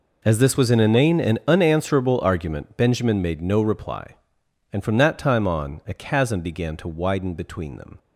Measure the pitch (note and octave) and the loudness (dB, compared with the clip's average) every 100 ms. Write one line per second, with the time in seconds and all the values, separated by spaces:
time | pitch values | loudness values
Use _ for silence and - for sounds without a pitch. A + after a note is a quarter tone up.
0 | _ _ A2 A2 C3 - A#2+ A#2 G#2+ A#2 | _ _ 0 4 4 4 2 4 6 4
1 | D#3 E3+ G#2+ A2 - F3 E3 D#3 - C#3+ | 4 2 0 0 2 4 4 2 2 0
2 | B2 B2+ F#2 F#2 E2+ D2 - - A#2+ B2 | 2 0 0 0 -2 -6 -8 0 0 2
3 | A#2+ G#2 F2 D#2 F2 G#2 A2 G2+ - G#1 | 0 0 -2 -4 -2 0 0 -2 -6 -10
4 | G1+ _ _ _ _ _ _ G2+ - A2 | -12 _ _ _ _ _ _ -6 0 2
5 | D3+ - D3 A#2+ G2 D#2+ C#2+ D2+ - - | 2 2 -2 0 0 -2 -6 -10 -12 -14
6 | - C#3+ B2 G2 E2+ D#2+ D#2+ D#2 F2+ D#2+ | -4 -2 -2 -2 -6 -6 -8 -6 -10 -4
7 | F#2 G2 F#2 E2+ F2 - D2+ G#1+ - - | -2 -2 -4 -8 -10 -10 -10 -12 -18 -20
8 | _ | _